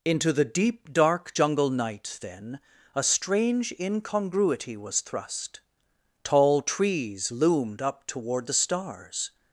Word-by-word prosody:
Into 160 0 +2
the 150 0 +3
deep 220 -1 -1
dark 165 +3 +3
jungle 150 -2 +3
night, 115 -5 -5
then, 110 +10 -12 0.3
a 140 - -1
strange 230 - +2
incongruity 200 - -1
was 105 -1 -1
thrust. - - -8 0.6
Tall 145 0 +5
trees 130 - -1
loomed 135 -5 +1
up 140 0 -4
toward 125 -1 -5
the - - -5
stars. 190 - -1
150 Hz, 120 wpm, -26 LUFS, 125-190 Hz, 0.6 s, Tall